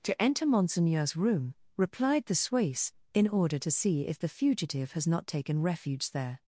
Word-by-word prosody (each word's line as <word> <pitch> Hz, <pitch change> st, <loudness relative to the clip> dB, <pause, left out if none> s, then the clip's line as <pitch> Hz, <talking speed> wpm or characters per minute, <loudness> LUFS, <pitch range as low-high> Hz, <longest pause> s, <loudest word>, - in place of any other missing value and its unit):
"To 200 Hz, -, -2 dB
enter 285 Hz, +8 st, +2 dB
Monseigneur's 170 Hz, -, +2 dB
room," 165 Hz, -, 0 dB, 0.2 s
replied 260 Hz, -, +1 dB
the 190 Hz, -, -1 dB
Suisse, 205 Hz, -, +1 dB, 0.2 s
"in 210 Hz, 0 st, +5 dB
order 170 Hz, -8 st, +1 dB
to 160 Hz, -, -4 dB
see 145 Hz, -1 st, +1 dB
if 160 Hz, -2 st, -4 dB
the 170 Hz, -, -3 dB
fugitive 155 Hz, -, -1 dB
has 160 Hz, -1 st, -2 dB
not 170 Hz, 0 st, 0 dB
taken 155 Hz, 0 st, -2 dB
refuge 160 Hz, -6 st, -2 dB
there." 130 Hz, -2 st, -6 dB
170 Hz, 175 wpm, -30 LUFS, 145-210 Hz, 0.2 s, in